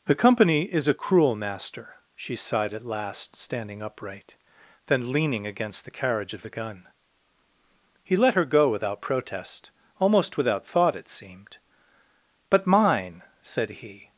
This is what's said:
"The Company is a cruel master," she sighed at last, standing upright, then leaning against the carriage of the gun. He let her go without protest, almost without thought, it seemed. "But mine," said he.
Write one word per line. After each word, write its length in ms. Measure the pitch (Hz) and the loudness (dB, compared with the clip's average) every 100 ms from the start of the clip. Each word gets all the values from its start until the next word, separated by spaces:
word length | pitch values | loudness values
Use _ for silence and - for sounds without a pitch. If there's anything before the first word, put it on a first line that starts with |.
"The 100 | - | 0
Company 480 | 143 247 247 185 151 | 4 6 6 4 4
is 240 | 170 170 139 | 0 0 0
a 80 | |
cruel 400 | - - 185 143 | 0 2 4 4
master," 600 | 107 101 98 - - 113 - _ | 2 -6 -6 -8 -10 -18 -20 _
she 200 | - - | -16 -8
sighed 380 | 120 - 113 107 | -4 -2 -2 -2
at 100 | 107 | -6
last, 520 | 120 107 104 98 - | -8 -8 -6 -6 -6
standing 480 | - - 123 104 104 | -6 -6 -6 -8 -10
upright, 520 | 107 - 101 98 - _ _ _ - _ - | -12 -10 -14 -14 -20 _ _ _ -20 _ -2
then 240 | 131 120 | -2 0
leaning 340 | 143 156 113 | -2 0 -2
against 400 | 104 101 107 - | -6 -8 -6 -6
the 60 | - | -8
carriage 420 | - 131 110 98 | -6 -2 -2 -4
of 100 | 104 | -10
the 80 | 110 | -12
gun. 360 | - 113 98 90 _ _ _ _ _ _ _ _ _ _ _ | -10 -10 -12 -20 _ _ _ _ _ _ _ _ _ _ _
He 100 | _ | _
let 200 | 185 254 | 2 4
her 100 | 190 | 2
go 240 | 147 147 143 | 2 4 4
without 320 | 104 104 101 | 2 -4 -6
protest, 680 | - 131 - 95 - - - _ _ _ | -4 -4 -4 -10 -6 -8 -8 _ _ _
almost 380 | 190 214 - - | 4 4 2 0
without 280 | 120 98 | 0 0
thought, 300 | - 175 175 | 0 2 2
it 140 | - - | 0 -6
seemed. 500 | - 98 92 98 - _ _ _ _ _ _ _ _ _ | -6 -6 -20 -20 -20 _ _ _ _ _ _ _ _ _
"But 160 | 196 | 2
mine," 580 | 185 196 208 117 92 85 - _ | 4 4 4 2 -2 -14 -20 _
said 260 | - - 110 | -8 -4 -4
he. 360 | 92 110 101 - | -6 -16 -18 -20